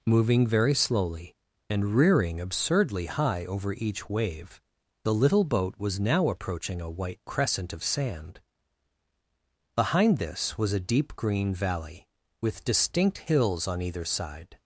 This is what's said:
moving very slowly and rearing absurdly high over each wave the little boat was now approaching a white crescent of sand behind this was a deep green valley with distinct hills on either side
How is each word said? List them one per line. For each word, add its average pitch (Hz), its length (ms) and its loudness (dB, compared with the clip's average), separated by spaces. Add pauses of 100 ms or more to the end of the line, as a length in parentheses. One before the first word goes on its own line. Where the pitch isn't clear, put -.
moving 113 420 4
very 113 260 4
slowly 85 640 -2 (340)
and 104 260 0
rearing 120 440 4
absurdly 101 640 -2
high 95 400 -2
over 98 280 -4
each 104 360 -4
wave 101 500 -4 (440)
the 110 100 2
little 143 300 4
boat 98 340 0
was 98 220 -4
now 135 300 2
approaching 87 520 -6
a 82 80 -6
white 92 360 -6
crescent - 460 -2
of 80 120 -10
sand 85 560 -6 (1400)
behind 175 420 4
this 85 400 -6
was 104 160 0
a 101 60 0
deep 117 360 0
green 101 380 0
valley 87 540 -4 (340)
with 113 220 -4
distinct - 560 0
hills 113 480 0
on 90 140 -2
either 87 220 -4
side 80 640 -8